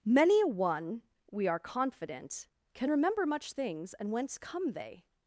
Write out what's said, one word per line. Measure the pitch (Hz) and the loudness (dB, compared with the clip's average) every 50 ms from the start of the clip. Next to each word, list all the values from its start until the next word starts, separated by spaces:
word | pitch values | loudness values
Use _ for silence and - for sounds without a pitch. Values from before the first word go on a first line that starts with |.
| _ | _
Many | 214 240 269 320 349 415 427 | 6 6 8 8 8 6 6
a | 427 | 4
one, | 320 214 180 190 175 160 151 165 165 220 233 _ _ _ _ _ _ | 2 2 2 0 0 0 0 -4 -6 -8 -8 _ _ _ _ _ _
we | - 208 196 | -4 0 0
are | 180 165 170 | 0 0 0
confident, | - - - 254 262 269 - _ 165 - - 127 - - - - - _ _ _ _ _ _ | -4 -6 -2 -2 -2 -2 -2 _ -10 -10 -10 -12 -12 -12 -12 -14 -14 _ _ _ _ _ _
can | - 254 | -4 -2
remember | 285 302 285 302 370 453 440 370 | 0 2 2 2 2 2 0 0
much | 302 294 294 - - | 0 -2 -4 -6 -8
things | - - 269 220 165 156 165 190 - | -6 -6 -4 -4 -4 -6 -8 -10 -10
and | - 208 208 | -8 -6 -4
whence | 220 233 269 269 - | -2 -4 -4 -6 -8
come | - - - - 349 381 285 196 | -12 -12 -8 -6 -4 -4 -4 -4
they? | - 110 113 - 180 _ _ _ _ _ | -6 -10 -12 -14 -18 _ _ _ _ _